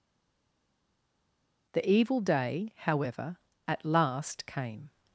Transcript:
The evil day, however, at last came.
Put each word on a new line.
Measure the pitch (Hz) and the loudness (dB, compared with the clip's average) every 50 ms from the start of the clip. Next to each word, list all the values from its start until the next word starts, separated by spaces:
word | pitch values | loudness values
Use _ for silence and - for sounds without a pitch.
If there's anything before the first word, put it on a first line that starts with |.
| _ _ _ _ _ _ _ _ _ _ _ _ _ _ _ _ _ _ _ _ _ _ _ _ _ _ _ _ _ _ _ _ _ _ - | _ _ _ _ _ _ _ _ _ _ _ _ _ _ _ _ _ _ _ _ _ _ _ _ _ _ _ _ _ _ _ _ _ _ -4
The | 165 - 196 | -2 2 6
evil | 196 220 233 - 262 254 | 6 6 6 4 2 0
day, | 202 185 160 135 127 120 123 160 214 220 _ | 2 2 2 2 0 -2 -4 -4 -6 -8 _
however, | - - 165 156 143 139 156 - - - 151 180 _ _ _ _ _ _ | -4 -2 0 0 0 0 -4 -4 -6 -8 -8 -10 _ _ _ _ _ _
at | - 156 - - | -6 -6 -4 -2
last | 156 156 165 165 135 123 135 147 - - - - | 2 4 4 4 4 0 -4 -6 -8 -10 -12 -14
came. | - - 143 131 117 110 107 147 147 _ _ _ _ | -10 -8 -6 -6 -6 -8 -12 -14 -18 _ _ _ _